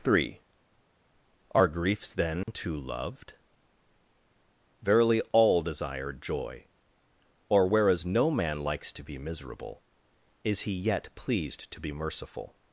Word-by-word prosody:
Three, - - +3 1.1
Are - - +8
griefs 85 +6 -1
then 85 +6 -2
too 85 -7 -4
loved? 65 -4 -8 1.5
Verily 115 -1 +5
all 110 -6 +7
desire 70 -4 -4
joy. 65 - -6 0.9
Or 100 -3 +6
whereas 95 -3 +4
no 115 - +3
man 80 - -1
likes 75 0 -2
to 75 - -9
be 70 -1 -10
miserable, 80 +4 -9 0.6
is 105 -2 +2
he 105 - -3
yet 90 -1 -1
pleased - - -3
to - - -10
be 75 -1 -5
merciful. 80 +2 -6
85 Hz, 120 wpm, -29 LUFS, 75-105 Hz, 1.5 s, Are